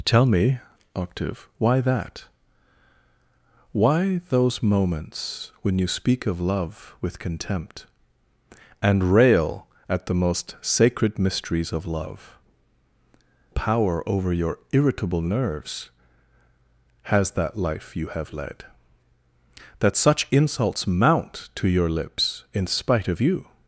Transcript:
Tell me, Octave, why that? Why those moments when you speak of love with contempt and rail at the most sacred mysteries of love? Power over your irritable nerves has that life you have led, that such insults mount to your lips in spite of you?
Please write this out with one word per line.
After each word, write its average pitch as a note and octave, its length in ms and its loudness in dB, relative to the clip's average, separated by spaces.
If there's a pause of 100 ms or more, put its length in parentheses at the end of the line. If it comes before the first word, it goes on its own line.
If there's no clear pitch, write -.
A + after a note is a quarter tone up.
Tell A#2+ 200 4
me, A#2 340 4 (360)
Octave, - 520 -6 (120)
why B2+ 220 2
that? B2 440 -4 (1500)
Why E3 480 2 (100)
those B2+ 340 2
moments F#2+ 880 -2 (100)
when F#2+ 160 0
you F#2 100 2
speak B2+ 380 0
of F2+ 160 -2
love F#2 600 -4
with F2+ 180 -6
contempt - 640 -6 (960)
and F#2+ 320 4
rail G#2 540 4 (200)
at F2+ 200 -4
the F#2 80 -2
most F2+ 440 -2
sacred - 600 0
mysteries E2+ 520 -2
of E2+ 140 -4
love? D#2+ 540 -8 (1080)
Power G#2+ 580 0
over F#2+ 240 0
your E2+ 280 -2 (140)
irritable A2+ 500 0
nerves F2+ 680 -6 (1120)
has G2+ 280 0
that E2 260 -4
life D#2+ 400 -6
you D#2+ 120 -4
have D#2 240 -8
led, - 320 -12 (1120)
that G2+ 180 2
such - 340 2
insults C3+ 560 0
mount G#2+ 680 0
to - 120 -2
your F2+ 220 2
lips - 640 -6
in F#2+ 140 -2
spite - 420 -2
of F2+ 140 -2
you? E3+ 260 -2 (180)